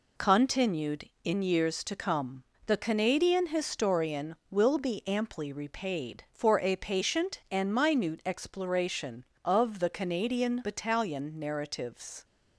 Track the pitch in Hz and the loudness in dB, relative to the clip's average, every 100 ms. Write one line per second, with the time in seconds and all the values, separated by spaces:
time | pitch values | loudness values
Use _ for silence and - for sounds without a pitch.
0 | _ _ 214 196 262 262 240 165 151 147 | _ _ 4 6 6 2 2 0 -2 -4
1 | - _ 170 196 190 165 160 160 - 196 | -10 _ -4 -2 2 2 2 -2 -8 -6
2 | - 156 127 131 _ _ - 208 - 214 | -2 -2 -2 -10 _ _ -2 0 2 2
3 | 220 285 349 359 339 311 - - 202 175 | 2 4 4 4 2 -2 -4 -2 2 2
4 | 160 147 151 160 _ 196 226 302 262 202 | 0 -2 -6 -10 _ 2 4 4 -2 -4
5 | - 202 220 - 147 139 147 - 196 175 | -2 -2 -2 -6 -6 -6 -10 -8 -4 -4
6 | 123 - - - 226 214 196 185 - 190 | -6 -10 -20 0 4 4 2 -2 -2 -2
7 | 175 330 381 - _ 190 196 220 311 294 | 0 0 -2 -4 _ -2 0 2 2 2
8 | 175 160 185 180 - 190 185 180 180 - | 0 -2 -6 -6 -10 -8 0 0 0 -4
9 | 139 117 - _ - 196 240 208 175 - | -8 -12 -18 _ 2 2 2 0 -2 0
10 | 180 175 233 240 247 247 208 - 220 226 | -2 0 0 0 0 0 -4 -6 0 0
11 | 214 143 147 156 147 151 147 - 120 - | 0 -4 -6 -6 -4 -4 -6 -6 -8 -8
12 | - - - _ _ | -16 -16 -18 _ _